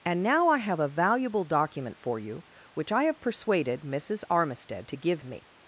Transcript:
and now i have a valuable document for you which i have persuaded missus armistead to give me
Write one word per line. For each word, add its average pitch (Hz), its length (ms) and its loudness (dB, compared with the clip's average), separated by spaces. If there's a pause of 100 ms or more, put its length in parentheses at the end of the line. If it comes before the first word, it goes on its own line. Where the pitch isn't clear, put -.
and 175 200 0
now 311 240 4
i 311 100 6
have 208 220 0
a 151 80 2
valuable 208 560 2
document 147 520 0
for 120 220 -4
you 110 260 -8 (300)
which 156 180 -4
i 233 120 2
have 311 180 0
persuaded 156 640 0
missus 147 480 -4
armistead 151 580 -2
to 135 100 -8
give 156 280 -2
me 127 240 -14 (200)